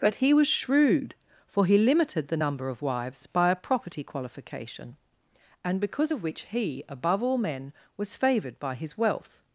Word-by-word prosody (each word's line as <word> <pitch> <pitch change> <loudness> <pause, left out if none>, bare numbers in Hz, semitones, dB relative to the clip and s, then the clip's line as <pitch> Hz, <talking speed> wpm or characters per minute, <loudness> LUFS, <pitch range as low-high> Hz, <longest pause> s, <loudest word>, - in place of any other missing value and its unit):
But 210 0 +3
he 270 +3 +4
was 295 0 +6
shrewd, 285 +3 +3 0.3
for 200 - +1
he 200 +2 +6
limited 225 - +3
the 160 -1 0
number 140 -3 -2
of 125 - -7
wives 130 -1 -4
by 175 0 +3
a - - +2
property 180 - -3
qualification, 125 - -10 0.7
and 185 +2 -1
because 300 +10 0
of 300 -8 -2
which 160 -1 -5
he, 180 - -4
above 170 - -1
all 255 +1 +1
men, 140 - -4 0.2
was 205 0 -4
favoured 230 - 0
by 135 -3 -4
his 150 +5 -9
wealth. 225 -1 -1
180 Hz, 175 wpm, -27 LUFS, -, 0.7 s, was